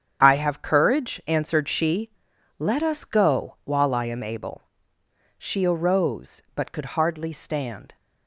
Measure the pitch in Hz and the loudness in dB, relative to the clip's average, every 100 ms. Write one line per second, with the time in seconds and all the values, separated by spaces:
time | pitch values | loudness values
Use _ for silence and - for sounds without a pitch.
0 | _ _ 139 143 147 143 - 147 170 294 | _ _ 6 6 0 -4 2 4 4 2
1 | 254 - - 160 151 160 143 - 160 180 | -2 -10 -2 -2 2 0 0 -2 0 0
2 | 226 _ _ _ _ _ 160 262 320 302 | -4 _ _ _ _ _ -2 -2 -2 -2
3 | - 214 180 127 - - - 143 143 123 | 0 2 4 2 -4 -14 -4 2 2 2
4 | 117 120 110 113 87 - _ _ _ _ | -2 -4 -6 -6 -8 -10 _ _ _ _
5 | _ _ _ _ - 196 180 170 175 190 | _ _ _ _ -6 0 0 2 2 2
6 | 165 107 - - _ - 139 - 135 - | 0 -2 -10 -14 _ -8 -6 -6 -6 0
7 | 165 160 160 156 - 151 127 107 135 - | 0 0 -8 -6 -4 -4 -4 -10 -16 -20
8 | _ _ | _ _